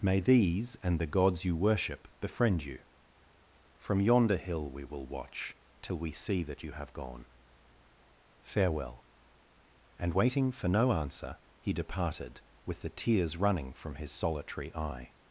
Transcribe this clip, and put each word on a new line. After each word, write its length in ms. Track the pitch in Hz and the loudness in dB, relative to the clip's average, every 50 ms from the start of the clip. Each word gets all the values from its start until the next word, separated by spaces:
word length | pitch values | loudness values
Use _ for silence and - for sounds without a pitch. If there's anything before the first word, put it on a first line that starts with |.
| 101 | 2
May 160 | 95 95 95 | 4 2 4
these 580 | 90 127 131 123 101 85 85 95 117 123 - - | 6 6 6 8 6 4 2 0 -2 -4 -8 -4
and 160 | - 90 85 | 0 0 2
the 140 | 78 85 76 | 2 0 2
gods 340 | - 95 92 95 90 82 - | 4 4 4 4 4 2 0
you 100 | 90 85 | 0 0
worship 520 | 80 92 107 107 - - - 71 - - - - _ | 2 4 2 2 2 0 -4 -6 -10 -14 -20 -12 _
befriend 440 | - - - - 123 113 95 82 73 | -8 -8 -2 0 2 2 2 0 -2
you. 140 | 71 65 - - _ _ _ _ _ _ _ _ _ _ _ _ _ _ _ _ _ _ | -6 -12 -12 -16 _ _ _ _ _ _ _ _ _ _ _ _ _ _ _ _ _ _
From 240 | _ - - 104 98 | _ -4 0 2 2
yonder 360 | 98 110 120 123 120 101 101 | 4 6 6 6 6 4 2
hill 300 | 80 - 95 85 80 78 | 0 0 -4 -4 -4 -4
we 160 | 69 65 69 69 | -6 -8 -10 -10
will 220 | 65 73 71 67 | -10 -10 -10 -8
watch 500 | 64 69 67 62 - - - - - - _ _ _ _ _ - | -8 -8 -8 -8 -10 -12 -12 -12 -12 -14 _ _ _ _ _ -8
till 140 | - 92 | -6 -4
we 140 | 78 85 82 | -4 -4 -4
see 300 | 78 - - - 101 92 | -4 -4 -2 -2 -2 -2
that 240 | 82 73 71 - | -2 -4 -6 -10
you 80 | - 76 | -10 -10
have 220 | 71 76 71 - | -8 -10 -12 -10
gone. 320 | - 76 67 64 62 60 58 _ _ - _ _ - _ _ - - - _ _ _ _ _ _ _ _ _ _ _ _ | -8 -10 -8 -8 -10 -12 -16 _ _ -20 _ _ -20 _ _ -20 -20 -20 _ _ _ _ _ _ _ _ _ _ _ _
Farewell," 680 | _ - - 107 95 90 80 76 65 60 60 - - _ _ _ _ _ _ _ _ _ _ _ _ _ _ _ _ _ _ - | _ -2 2 2 4 4 2 0 -4 -6 -10 -16 -20 _ _ _ _ _ _ _ _ _ _ _ _ _ _ _ _ _ _ -4
and 160 | 90 85 82 | -4 0 2
waiting 380 | 92 104 123 - 143 135 131 | 4 2 4 2 2 0 0
for 180 | 123 - - 90 | -2 -2 0 2
no 240 | 92 107 120 131 104 | 4 4 4 4 2
answer, 460 | 82 76 71 - - - 65 73 - _ - _ _ | 0 0 -2 -6 -6 -8 -10 -12 -14 _ -20 _ _
he 140 | _ 101 90 | _ -2 -2
departed 680 | 85 82 - - 95 90 82 76 - 69 62 62 - - _ - _ _ | -2 -4 -4 -2 -2 -2 -2 -2 -4 -10 -12 -12 -18 -20 _ -20 _ _
with 200 | - 82 - - | -8 -8 -6 -8
the 80 | 80 | -8
tears 460 | - - - 117 113 98 85 80 78 | -8 -4 0 2 2 2 2 0 0
running 360 | 82 95 101 98 80 69 65 65 | 0 2 2 2 0 -2 -6 -12
from 220 | - - 78 69 | -10 -10 -10 -8
his 160 | 69 76 71 | -6 -2 -2
solitary 600 | - - - 85 80 73 - - - - 69 78 - | 0 2 2 0 0 -2 -6 -8 -8 -8 -8 -6 -6
eye. 400 | 82 78 76 65 62 62 - - - - - | -4 -4 -4 -4 -8 -10 -16 -18 -20 -20 -20